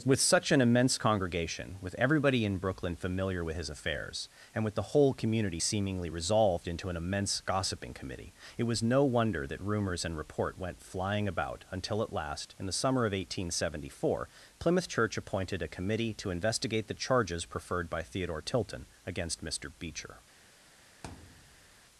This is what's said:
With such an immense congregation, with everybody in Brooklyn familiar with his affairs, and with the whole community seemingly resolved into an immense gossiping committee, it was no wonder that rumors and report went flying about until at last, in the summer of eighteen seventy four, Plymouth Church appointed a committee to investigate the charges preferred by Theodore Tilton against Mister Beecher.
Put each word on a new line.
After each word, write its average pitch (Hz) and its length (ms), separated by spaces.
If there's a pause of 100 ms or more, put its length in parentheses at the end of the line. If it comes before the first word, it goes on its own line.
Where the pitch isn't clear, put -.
With 131 160
such - 320
an 147 100
immense 123 360
congregation, 90 800
with 95 160
everybody 131 480
in 98 140
Brooklyn 90 380
familiar 92 480
with 80 120
his 80 160
affairs, - 600 (260)
and 113 80
with 107 120
the - 200
whole 143 180
community 110 460
seemingly 95 540
resolved 87 580
into 85 220
an 85 80
immense 98 420
gossiping 92 540
committee, - 400 (240)
it 120 60
was 117 180
no 131 240
wonder 110 400
that 76 140
rumors 98 440
and 82 140
report 82 400
went 90 240
flying 101 440
about 73 440
until 101 320
at - 100
last, 76 460
in 101 80
the 90 60
summer 131 340
of 98 80
eighteen 92 360
seventy 76 460
four, 92 320 (300)
Plymouth 175 300
Church - 280
appointed 95 460
a 80 140
committee 107 360
to - 180
investigate 110 580
the - 140
charges 92 440
preferred 87 420
by 82 140
Theodore 85 400
Tilton 98 460 (180)
against 87 360
Mister 76 280
Beecher. - 500 (1800)